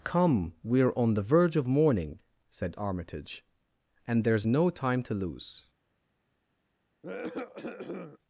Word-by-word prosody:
"Come! 135 Hz, -, +2 dB
We're 125 Hz, +2 st, +3 dB
on 115 Hz, -3 st, +2 dB
the 105 Hz, -, 0 dB
verge 165 Hz, -, +4 dB
of 150 Hz, -5 st, +1 dB
morning," 130 Hz, -, +2 dB, 0.3 s
said 85 Hz, -2 st, -7 dB
Armitage, 90 Hz, -7 st, -8 dB, 0.6 s
"and 115 Hz, -2 st, +1 dB
there's 110 Hz, -1 st, +2 dB
no 145 Hz, +10 st, +3 dB
time 125 Hz, -6 st, -2 dB
to 115 Hz, -, -6 dB
lose." 85 Hz, -10 st, -7 dB
115 Hz, 110 wpm, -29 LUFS, 95-135 Hz, 0.6 s, verge